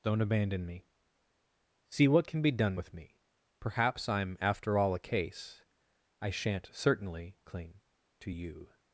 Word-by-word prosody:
Don't 110 0 +1
abandon 100 -4 0
me. 90 +1 -12 1.0
See 145 - +6
what 160 +4 +6
can 155 - -3
be 150 -1 +5
done 110 -7 +1
with 90 0 -8
me. 80 -5 -18 0.4
Perhaps - - 0
I'm 95 -2 -1
after 100 +1 +1
all 100 -2 +3
a - - -3
case. - - -5 0.6
I 100 -1 -3
shan't 95 -1 -3
certainly 95 -9 -1
cling 85 +2 -13 0.4
to - - -9
you." 85 -3 -10
100 Hz, 150 wpm, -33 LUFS, 90-110 Hz, 1.0 s, See